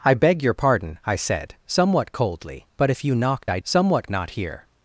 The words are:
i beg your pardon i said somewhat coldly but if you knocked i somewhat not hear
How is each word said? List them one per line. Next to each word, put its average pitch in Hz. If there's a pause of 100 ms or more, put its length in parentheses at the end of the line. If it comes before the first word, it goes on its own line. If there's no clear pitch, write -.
i 135
beg 156
your 120
pardon 92
i 104
said - (120)
somewhat 180
coldly 85 (120)
but 139
if 135
you 143
knocked 127
i 104
somewhat 180
not 92
hear 85 (180)